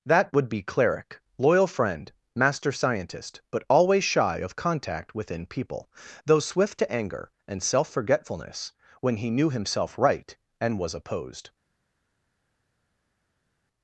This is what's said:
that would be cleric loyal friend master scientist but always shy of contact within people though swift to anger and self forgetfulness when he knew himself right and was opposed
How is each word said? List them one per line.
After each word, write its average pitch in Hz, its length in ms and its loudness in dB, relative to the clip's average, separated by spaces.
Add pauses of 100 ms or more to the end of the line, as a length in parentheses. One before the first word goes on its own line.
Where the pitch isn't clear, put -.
that 170 300 2
would 135 160 2
be 107 140 -4
cleric - 580 0 (160)
loyal 175 300 4
friend 98 440 -2 (240)
master 139 360 2
scientist - 720 -4 (100)
but 113 180 -4
always 180 340 6
shy 98 360 0
of 90 160 -6
contact 135 580 -4
within 90 320 -6
people - 460 -8 (340)
though 156 140 6
swift 185 400 -2
to - 120 0
anger 107 420 -6 (140)
and 98 160 -6
self 143 280 0
forgetfulness 107 800 -4 (280)
when 123 160 0
he 113 160 -4
knew 147 180 2
himself 104 480 -4
right 117 380 0 (240)
and 117 180 -2
was 85 160 -4
opposed 76 560 -10 (2250)